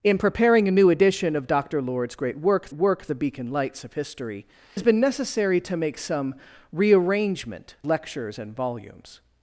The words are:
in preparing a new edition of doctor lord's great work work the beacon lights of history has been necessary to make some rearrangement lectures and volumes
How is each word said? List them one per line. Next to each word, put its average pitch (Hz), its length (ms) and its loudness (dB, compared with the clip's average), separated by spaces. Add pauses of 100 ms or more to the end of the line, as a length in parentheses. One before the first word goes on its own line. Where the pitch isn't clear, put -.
in 202 140 2
preparing 220 500 4
a 190 60 2
new 190 180 8
edition 180 460 2
of 135 100 -4
doctor 143 360 -2
lord's 123 340 -4
great 127 220 -4
work 185 360 0
work 180 320 0
the 151 80 -4
beacon 127 380 -4
lights 139 340 -4
of - 80 -18
history 113 520 -8 (280)
has 190 80 -8
been 220 180 4
necessary 220 640 0
to 180 160 -6
make 160 200 -4
some 139 380 -4 (380)
rearrangement 190 1000 0 (100)
lectures 143 540 -4
and 107 160 -12
volumes 120 640 -10 (240)